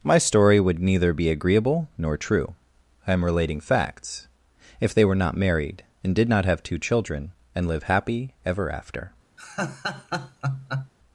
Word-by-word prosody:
My 170 - +6
story 105 -9 +7
would 90 -4 +2
neither 90 -1 +3
be 80 +1 0
agreeable 110 - +2
nor 75 -2 -3
true - - -1 0.5
(I 95 - +1
am 90 -1 +1
relating 85 -3 0
facts) - - -2 0.5
if - - -1
they 110 - +7
were 95 -1 +2
not 90 -2 0
married, 85 -6 -1 0.2
and 95 -1 -1
did 110 +1 +4
not 105 -4 +3
have 85 -3 0
two 85 - -6
children, 80 -6 -2 0.2
and 90 0 -2
live 80 -2 -3
happy 120 +7 -1
ever 90 -1 -2
after. - - -11
90 Hz, 150 wpm, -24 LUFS, 85-105 Hz, 0.5 s, story